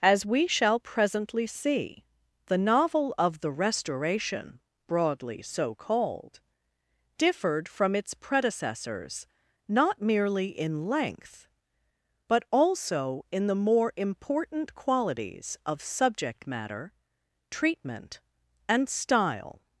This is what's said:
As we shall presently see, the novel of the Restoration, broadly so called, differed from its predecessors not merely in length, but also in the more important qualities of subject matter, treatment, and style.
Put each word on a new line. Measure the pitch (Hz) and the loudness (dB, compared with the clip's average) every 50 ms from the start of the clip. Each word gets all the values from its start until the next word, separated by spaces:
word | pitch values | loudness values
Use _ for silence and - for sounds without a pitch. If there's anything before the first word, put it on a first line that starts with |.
As | - 190 202 196 - | 8 8 6 6 4
we | 208 233 277 339 | 0 2 2 2
shall | 349 - - 247 214 220 240 | 2 2 2 4 4 4 2
presently | _ - - 233 208 202 - 214 214 - - 226 233 | _ -4 2 2 2 2 2 -2 -4 -2 -4 -4 -4
see, | 214 - - - 285 294 226 120 80 - - _ _ _ _ _ _ _ _ _ | -4 -8 -2 -2 0 0 0 -2 -6 -10 -18 _ _ _ _ _ _ _ _ _
the | - 185 | 0 0
novel | 185 196 214 226 269 320 330 - 311 285 269 - | 2 4 4 4 4 4 4 2 0 0 0 0
of | - 170 180 160 151 | 0 0 0 0 -2
the | - 156 | -6 -4
Restoration, | 135 143 185 214 220 - - - 139 131 147 165 185 214 - - 196 - 80 - - - _ _ _ _ _ | -2 0 0 0 0 -2 -4 -6 -4 -2 -2 -2 -2 -2 -4 -4 -6 -6 -8 -12 -18 -20 _ _ _ _ _
broadly | - 170 170 170 156 143 - 131 120 110 - | -2 0 2 2 2 0 -2 -6 -8 -8 -10
so | - - - - 151 117 110 | -10 -8 -4 -2 -2 -2 -4
called, | - - - 214 240 226 151 95 - - - _ - _ _ _ _ _ _ _ _ _ _ _ _ _ _ _ | -8 -4 -2 0 0 0 -2 -4 -8 -12 -16 _ -20 _ _ _ _ _ _ _ _ _ _ _ _ _ _ _
differed | - 311 349 359 - - 175 151 156 170 - | 2 2 2 2 2 -2 0 0 -2 -4 -8
from | - - 202 190 196 | -2 0 2 2 2
its | 202 196 - - | 0 -2 -4 -14
predecessors | _ - - 277 269 262 233 - - 156 117 113 - - 120 110 92 85 - - - - _ _ _ _ _ _ _ _ | _ -6 0 0 2 2 2 -2 -2 -6 -6 -6 -6 -8 -8 -8 -8 -8 -10 -12 -14 -14 _ _ _ _ _ _ _ _
not | - 208 240 302 359 - _ | 0 2 4 4 2 0 _
merely | 202 220 220 208 202 202 202 190 190 | 0 2 2 2 2 0 0 -2 -4
in | 196 - - 160 160 156 151 156 | -4 -4 -4 -4 -2 -2 -4 -4
length, | 196 262 311 262 135 85 - - - - - - _ _ _ _ _ _ _ _ _ _ _ _ _ _ _ _ | -2 -2 -2 -2 -2 -6 -10 -16 -20 -20 -20 -20 _ _ _ _ _ _ _ _ _ _ _ _ _ _ _ _
but | _ 233 233 - _ | _ 0 0 2 _
also | - 262 311 359 381 - - - 180 147 135 131 131 143 - _ | 4 4 6 4 4 -2 -4 -4 -2 -2 -2 -2 -4 -6 -8 _
in | - 190 202 | -4 -2 0
the | 202 196 | 0 2
more | 196 202 214 226 233 226 226 _ | 2 4 4 4 4 4 2 _
important | - 202 202 190 _ - - 285 302 330 _ 311 311 311 - - | -4 -4 -4 -4 _ -4 -2 -2 -2 -2 _ -4 -6 -6 -6 -10
qualities | - - - 262 254 233 185 127 117 107 92 - - - - - - _ | -6 -2 0 0 2 0 -2 -2 -4 -6 -8 -10 -12 -12 -12 -12 -8 _
of | 147 151 151 | -6 -6 -6
subject | - - - - 262 254 214 - - 123 110 _ - | -6 -10 0 2 2 2 2 0 -6 -6 -6 _ -10
matter, | 143 127 113 107 104 104 104 143 202 _ _ _ _ _ _ _ _ _ _ _ _ | -8 -6 -6 -6 -6 -8 -10 -10 -12 _ _ _ _ _ _ _ _ _ _ _ _
treatment, | - - 311 320 330 _ - 135 117 107 - - - - _ _ _ _ _ _ _ _ _ | -6 0 0 0 0 _ -8 -8 -8 -8 -10 -14 -18 -20 _ _ _ _ _ _ _ _ _
and | - 226 247 277 - | 0 2 2 2 0
style. | - - - - 262 226 196 165 120 98 90 - - - _ _ _ _ | -4 -8 0 2 4 4 4 2 0 -4 -8 -12 -16 -18 _ _ _ _